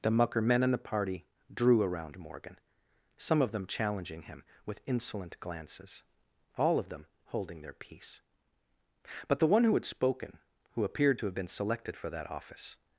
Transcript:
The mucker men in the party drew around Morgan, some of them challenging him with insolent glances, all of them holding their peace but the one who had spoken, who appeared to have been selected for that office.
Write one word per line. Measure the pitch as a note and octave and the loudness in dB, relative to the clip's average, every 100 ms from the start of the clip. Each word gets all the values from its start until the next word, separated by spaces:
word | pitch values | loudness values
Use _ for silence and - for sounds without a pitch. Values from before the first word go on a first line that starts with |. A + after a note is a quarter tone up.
The | A2 | 2
mucker | A2+ A#2 A#2 | 4 4 4
men | A2+ B2 | 4 4
in | B2+ | 4
the | B2 | 0
party | - A2 F#2+ F#2 _ _ _ | 0 -2 0 -4 _ _ _
drew | G#2 A#2+ A#2 | 2 6 6
around | G2 F2 D#2 F2+ | 4 0 -6 -10
Morgan, | D#2+ C#2+ - F#3+ _ _ _ _ _ _ | -12 -10 -12 -16 _ _ _ _ _ _
some | - D#3 | 0 2
of | B2 | 4
them | G2+ F#2 | 0 -4
challenging | - G#2+ G2+ F2 E2 | -2 0 -2 -6 -10
him | - D2 _ - | -12 -16 _ -12
with | - G#2 - | -10 -8 -2
insolent | B2 - G#2 F2 - | -2 0 -4 -8 -8
glances, | - E2 D#2 - F2+ - _ _ _ _ _ - | -8 -8 -8 -12 -12 -14 _ _ _ _ _ 0
all | D3 D#3 | 2 2
of | G2 | 0
them | D#2 - _ _ | -10 -14 _ _
holding | A#2 F2+ E2+ | -6 -4 -8
their | D2 | -12
peace | - - D2+ - - _ _ _ _ _ _ _ _ - - - | -14 -18 -14 -16 -16 _ _ _ _ _ _ _ _ -16 -16 -2
but | C#3+ | 2
the | D#3 | 4
one | G#3+ | 6
who | A#3 | 4
had | C#3+ | 2
spoken, | - - B2+ B2+ - - _ _ _ | 0 0 0 0 -8 -14 _ _ _
who | - | -4
appeared | G#2 - C#3+ | -2 2 2
to | C3 G#2 | 2 -2
have | |
been | F#2 F2+ | -4 -6
selected | - G#2 A2+ - | -2 -2 -2 -4
for | - E2 | -8 -8
that | D#2+ D#2 | -6 -8
office. | D2+ - D2+ - - _ | -10 -10 -12 -12 -12 _